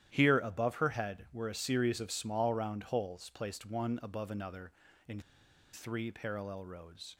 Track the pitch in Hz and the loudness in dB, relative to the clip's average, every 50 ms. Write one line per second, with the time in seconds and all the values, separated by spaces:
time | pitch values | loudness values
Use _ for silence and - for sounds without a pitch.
0 | _ - - 139 139 143 139 127 117 113 92 113 117 123 - - 156 151 - 123 | _ -2 4 8 8 8 8 8 4 0 0 2 2 2 4 2 0 2 2 0
1 | 107 101 98 90 - - - 117 113 107 104 - - - 131 123 123 120 117 113 | -2 -2 -4 -8 -12 -14 -8 -4 -4 -4 -4 -4 0 2 4 6 6 4 4 2
2 | 117 98 - - - 110 107 110 113 117 113 113 110 107 104 104 - - - 120 | -2 -4 -4 -4 -2 0 2 4 4 4 4 2 0 0 -2 -4 -2 0 0 0
3 | 101 92 90 87 - - _ - 113 101 95 - - 101 110 117 120 117 120 120 | 2 0 -6 -10 -14 -16 _ -6 -6 -4 -4 -8 -10 -4 -2 0 0 0 0 -2
4 | - 104 95 107 107 98 107 101 98 95 90 92 92 90 _ _ - - - _ | -4 -6 -6 -6 -4 -4 -4 -4 -4 -6 -8 -10 -12 -12 _ _ -20 -20 -20 _
5 | _ - 107 101 - - - - - _ _ _ _ _ - - - 113 113 113 | _ -10 -10 -10 -10 -14 -20 -20 -20 _ _ _ _ _ -18 -12 -6 -4 -4 -2
6 | 113 113 107 - - 110 104 104 98 101 98 95 95 92 90 87 85 85 85 92 | -2 -4 -6 -6 -4 -4 -4 -4 -4 -6 -6 -8 -8 -10 -10 -12 -12 -16 -14 -14
7 | - - - | -16 -14 -14